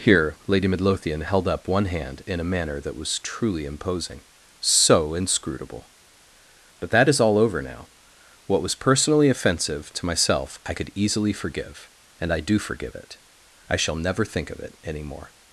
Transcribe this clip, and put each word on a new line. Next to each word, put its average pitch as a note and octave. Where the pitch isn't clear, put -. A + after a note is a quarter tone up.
Here E2
Lady G2
Midlothian F2+
held F2+
up D#2+
one G2
hand C#2+
in F2+
a E2+
manner D#2
that C#2
was -
truly F2
imposing; D2+
"so D#2+
inscrutable! C#2+
But F2+
that B2
is C#3+
all G#2+
over G#2+
now. B1+
What F2+
was -
personally D3
offensive E2
to -
myself D#2+
I F2+
could -
easily G#2
forgive, -
and E2+
I D#2+
do G2+
forgive -
it. -
I -
shall E2
never F#2
think -
of -
it -
any D2+
more." C#2